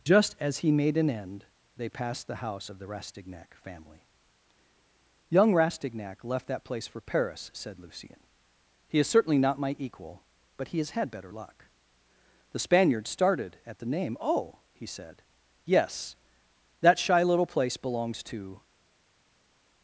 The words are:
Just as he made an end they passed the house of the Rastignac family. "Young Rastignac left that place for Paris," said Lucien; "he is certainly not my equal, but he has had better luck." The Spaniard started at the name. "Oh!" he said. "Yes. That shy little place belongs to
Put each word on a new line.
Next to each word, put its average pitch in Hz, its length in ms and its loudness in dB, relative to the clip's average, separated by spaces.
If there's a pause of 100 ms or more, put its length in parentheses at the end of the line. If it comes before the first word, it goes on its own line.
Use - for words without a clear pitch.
Just - 360 4
as 147 200 -2
he 160 120 4
made 147 260 4
an 160 120 2
end 101 360 -6 (320)
they 117 120 -6
passed 120 380 -8
the 120 100 -8
house 107 320 -8
of 98 120 -14
the 95 80 -12
Rastignac 92 680 -14
family. 80 520 -18 (1200)
"Young 196 220 6
Rastignac 120 720 -2
left 123 240 -6
that 131 160 -6
place 117 240 -8
for 117 140 -14
Paris," 104 500 -2
said 98 280 -14
Lucien; - 420 -18 (680)
"he 156 120 2
is 147 100 4
certainly 160 300 6
not 135 200 2
my 139 200 -4
equal, 92 460 -12 (340)
but 131 100 -6
he 165 100 -2
has 151 120 -2
had 147 200 -4
better 95 220 -12
luck." - 360 -14 (840)
The 127 100 -4
Spaniard 151 460 4
started 151 580 0
at 113 140 -14
the 117 80 -12
name. 127 340 -4
"Oh!" 240 380 -2 (140)
he - 140 -14
said. 85 360 -14 (420)
"Yes. - 520 0 (640)
That 170 180 8
shy 175 260 4
little 175 220 4
place 127 300 -2
belongs 117 480 -4
to 95 400 -12 (1200)